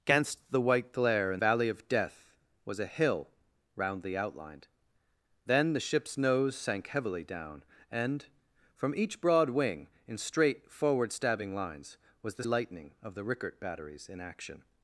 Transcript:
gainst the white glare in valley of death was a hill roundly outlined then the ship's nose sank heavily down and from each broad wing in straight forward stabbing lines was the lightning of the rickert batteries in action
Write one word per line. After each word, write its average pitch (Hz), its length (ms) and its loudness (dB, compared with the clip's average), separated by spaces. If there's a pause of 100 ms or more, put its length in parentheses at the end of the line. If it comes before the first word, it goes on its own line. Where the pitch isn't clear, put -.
gainst 147 340 2 (100)
the 131 120 2
white 123 300 2
glare 110 400 2
in 92 100 -2
valley 117 280 4
of - 180 -6
death - 500 -2 (280)
was 104 160 -6
a 101 60 -2
hill 110 420 0 (480)
roundly 95 400 -4
outlined 78 520 -6 (800)
then 151 280 4
the 135 60 0
ship's - 360 -2
nose 135 400 2
sank 98 320 -4
heavily 98 360 -4
down 78 400 -10 (260)
and 123 340 -2 (500)
from 143 200 -2
each 202 260 -2
broad 165 300 6
wing 117 380 0 (200)
in 113 80 -8
straight - 560 0
forward 131 400 2
stabbing 107 420 -2
lines 82 440 -8 (240)
was 107 140 -6
the 123 80 -6
lightning 113 500 -2 (100)
of 110 100 -10
the 101 100 -8
rickert 107 380 -6
batteries 78 480 -10
in 95 100 -12
action 82 460 -14 (180)